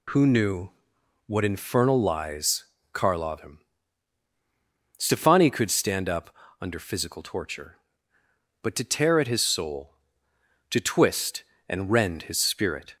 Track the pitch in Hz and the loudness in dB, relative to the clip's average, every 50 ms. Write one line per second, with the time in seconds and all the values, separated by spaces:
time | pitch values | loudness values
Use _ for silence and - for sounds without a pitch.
0 | _ - - 143 143 139 123 113 107 101 95 90 92 95 _ _ _ _ _ _ | _ 0 2 4 4 6 6 4 2 2 -2 -6 -8 -12 _ _ _ _ _ _
1 | _ _ _ _ _ - 104 104 104 104 98 95 - - - 127 123 135 135 127 | _ _ _ _ _ -4 -2 0 0 0 -2 -4 -8 0 2 4 4 4 4 2
2 | 107 90 80 78 78 78 73 73 73 - - - - _ _ _ _ _ _ - | 2 0 0 -2 -4 -8 -8 -4 -4 -4 -4 -4 -8 _ _ _ _ _ _ 0
3 | - 98 90 85 80 80 78 76 - 73 71 - _ _ _ _ _ _ _ _ | 0 0 2 0 -4 -6 -8 -10 -14 -20 -20 -20 _ _ _ _ _ _ _ _
4 | _ _ _ _ _ _ _ _ _ _ _ _ _ _ _ _ _ _ _ _ | _ _ _ _ _ _ _ _ _ _ _ _ _ _ _ _ _ _ _ _
5 | - - 127 - - 156 165 185 180 139 - - 117 92 - - - 104 98 95 | 0 0 0 4 6 6 6 8 6 4 4 0 -2 0 0 -2 -2 -2 -4 -2
6 | 92 92 87 85 - - _ - - - _ _ 98 92 85 80 - - - 90 | -2 -2 -4 -4 -6 -10 _ -20 -20 -20 _ _ -10 -8 -8 -10 -10 -8 -6 -6
7 | - 85 - 80 78 - - 92 85 - - - 71 76 78 _ _ _ _ _ | -6 -8 -10 -14 -14 -8 -8 -8 -8 -8 -12 -14 -14 -18 -20 _ _ _ _ _
8 | _ _ _ _ _ _ _ _ _ _ _ _ - 113 - - 123 _ - - | _ _ _ _ _ _ _ _ _ _ _ _ -8 -4 -2 -2 -4 _ -2 0
9 | 147 160 170 160 143 120 120 110 - - - - 85 78 73 69 69 _ _ _ | 2 2 4 2 2 0 -2 -2 0 -2 -2 -2 -4 -6 -8 -10 -10 _ _ _
10 | _ _ _ _ _ _ _ _ _ _ _ _ _ _ - 120 - - - 180 | _ _ _ _ _ _ _ _ _ _ _ _ _ _ -4 -2 -2 0 2 4
11 | 147 92 - - - - - - - _ _ _ _ - 92 92 98 95 110 117 | 4 4 2 -2 -8 -8 -10 -12 -18 _ _ _ _ -8 -6 -6 -2 2 2 2
12 | 110 92 82 78 - - 82 - - - - - 110 90 76 69 - - - _ | 2 2 -4 -8 -10 -8 -4 -2 -2 -2 -2 -2 -2 -4 -4 -6 -10 -18 -20 _